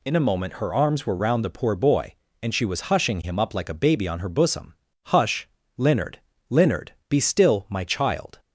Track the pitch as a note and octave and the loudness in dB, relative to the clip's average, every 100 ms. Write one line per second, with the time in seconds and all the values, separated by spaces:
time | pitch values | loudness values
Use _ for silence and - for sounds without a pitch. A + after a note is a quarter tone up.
0 | C#3 E3 B2+ F#2 F#2 - G2 G2 D3 D3+ | 0 0 2 0 -4 -6 -4 0 0 0
1 | - F2+ G#2+ A#2+ G#2 - A#2+ F#2+ C3+ G#2+ | -2 0 0 0 -2 -2 -2 2 2 2
2 | A1 _ _ _ A#2 - G#2+ F2+ - F#3+ | -2 _ _ _ -6 -2 -2 -4 0 0
3 | - F#2+ D#2+ F2+ A2+ G2 F2 D#2+ D3 D3 | 0 -4 -4 -2 -2 -4 -6 -2 0 2
4 | F2+ E2+ F#2 E2+ E3 - - - _ _ | -2 -4 -4 0 0 -2 -10 -20 _ _
5 | - F3+ A2+ - - _ _ - C3+ B2+ | 0 2 2 -4 -10 _ _ -2 2 2
6 | - - _ _ _ C3 E3+ F#2 - _ | -2 -10 _ _ _ 4 4 2 -6 _
7 | _ C#3+ - - F3+ G#2 - G2 F2+ - | _ 0 0 4 4 4 -2 -6 -4 -2
8 | C3+ E2+ - - _ | -2 -4 -8 -20 _